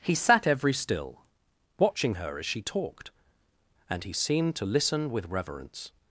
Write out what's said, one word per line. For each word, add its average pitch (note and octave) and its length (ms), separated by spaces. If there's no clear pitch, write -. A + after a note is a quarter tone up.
He F3 120
sat A3+ 320
every C#3 260
still, D2+ 520
watching D#3 380
her D#2 240
as D#2+ 60
she - 180
talked. - 480
And F2+ 160
he G2 100
seemed D#3+ 420
to - 100
listen D3 460
with G#2 160
reverence. D2 640